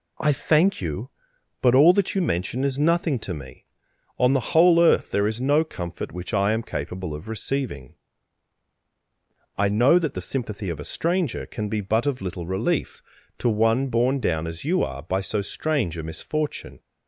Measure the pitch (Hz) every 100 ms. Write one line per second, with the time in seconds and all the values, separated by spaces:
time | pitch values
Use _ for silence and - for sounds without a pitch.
0 | _ _ 151 139 - 156 190 - 85 76
1 | 123 _ _ _ _ _ 127 127 160 190
2 | 190 190 151 87 - 123 139 131 156 170
3 | 165 131 - 78 65 65 _ _ _ _
4 | _ - 127 135 - 160 175 170 170 104
5 | - 101 104 110 131 151 165 - 87 -
6 | 107 82 - 104 101 113 - 73 73 92
7 | 90 76 107 110 - 139 120 71 64 -
8 | _ _ _ _ _ _ _ _ _ _
9 | _ _ _ _ _ - 101 104 123 175
10 | 170 - - 131 117 104 92 76 76 -
11 | 165 190 147 71 65 - 107 110 101 113
12 | 143 127 92 92 85 95 135 139 67 -
13 | _ _ _ _ 120 107 113 117 135 117
14 | 123 139 101 80 82 80 143 180 78 67
15 | 73 95 - 104 98 - 156 151 92 80
16 | 78 80 - 151 151 - 65 64 _ _